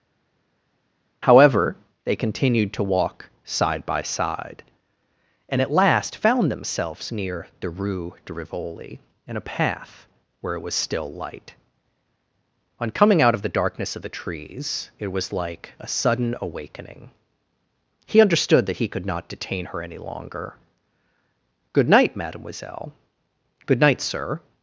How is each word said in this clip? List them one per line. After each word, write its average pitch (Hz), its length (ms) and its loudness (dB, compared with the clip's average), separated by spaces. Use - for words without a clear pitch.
However, 127 540 8
they 110 120 0
continued 113 580 0
to 104 100 -2
walk 92 460 -2
side 80 400 -2
by 78 160 -2
side, - 600 -6
and 131 140 0
at 127 100 0
last 151 460 4
found 214 340 2
themselves 85 640 -6
near 92 340 -4
the 90 80 -2
Rue 92 440 -4
de 87 80 -10
Rivoli, 85 680 -8
in 110 120 -8
a - 100 -8
path - 580 -4
where 87 120 -4
it 85 60 -4
was 87 140 -6
still 80 360 -4
light. 78 440 -12
On 117 120 -2
coming 202 320 4
out 120 120 6
of 101 80 -4
the 104 60 -4
darkness 95 480 -2
of 98 60 -10
the 98 80 -10
trees - 920 -8
it 98 140 -6
was 95 180 -2
like 87 480 -6
a - 80 -14
sudden 117 540 0
awakening. - 680 -10
He 214 140 6
understood 165 460 4
that 90 120 -2
he 107 100 0
could 92 180 -6
not 87 240 -4
detain 92 380 -8
her 85 140 -8
any 85 160 -10
longer. 87 600 -10
"Good 131 160 4
night, 220 300 4
mademoiselle." 90 760 -10
"Good 123 140 2
night, 143 220 4
sir." 87 400 -6